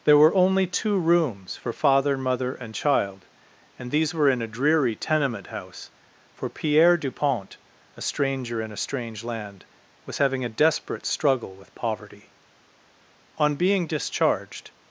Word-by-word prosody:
There 150 -1 +7
were 155 +3 +7
only 190 0 +4
two 200 +3 0
rooms 160 - +1
for 120 - -5
father, 135 +1 +2
mother, 130 -1 -1
and 115 -3 -10
child, 100 -9 0 0.5
and 125 0 -8
these 155 +2 +1
were 150 -4 +3
in 130 -3 +1
a 115 - -3
dreary 130 +1 +1
tenement 140 -5 -1
house, - - -9 0.4
for - - -5
Pierre 160 +3 +4
Dupont, 135 - -3 0.4
a - - -13
stranger 130 -5 -2
in 110 -1 -6
a 105 - -10
strange 115 -5 -4
land, 105 -5 -7 0.4
was - - -5
having 135 -2 +1
a 120 - -2
desperate 150 +8 0
struggle 130 -9 0
with 95 0 -20
poverty. 115 -2 -6 1.1
On 150 -1 +2
being 185 +3 +2
discharged 155 -2 -2
135 Hz, 150 wpm, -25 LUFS, 115-155 Hz, 1.1 s, There